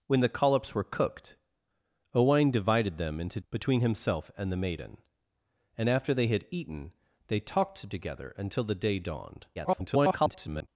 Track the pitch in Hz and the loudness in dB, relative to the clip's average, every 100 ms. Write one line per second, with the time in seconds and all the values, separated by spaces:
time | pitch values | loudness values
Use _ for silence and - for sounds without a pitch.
0 | - 135 123 - 143 135 - 107 98 - | 2 2 2 2 2 2 0 -6 -4 -2
1 | - - - - _ _ _ _ _ _ | -2 -2 -20 -20 _ _ _ _ _ _
2 | _ 123 127 147 147 120 98 113 104 80 | _ 2 6 6 4 4 2 2 2 -2
3 | 82 78 87 - - 113 - 127 120 107 | -4 -2 -4 -6 -8 -4 0 2 2 0
4 | - 85 - - 95 90 92 82 53 - | -2 -2 -6 -8 -4 -2 -2 -4 -10 -16
5 | _ _ _ _ _ _ _ - 113 127 | _ _ _ _ _ _ _ -2 0 2
6 | - 127 117 107 - 175 151 78 73 _ | 2 2 2 2 0 -8 -6 -8 -10 _
7 | _ _ _ 104 - 190 190 - 101 98 | _ _ _ -4 0 0 0 -4 -10 -8
8 | 82 64 65 - 101 - 107 98 107 98 | -8 -10 -12 -8 -4 -2 -2 0 0 0
9 | 87 71 50 - - - 78 - 92 135 | -4 -8 -10 -18 -14 -8 -2 -2 0 2
10 | 143 - 151 - - 76 - | 2 4 0 0 -8 -8 -8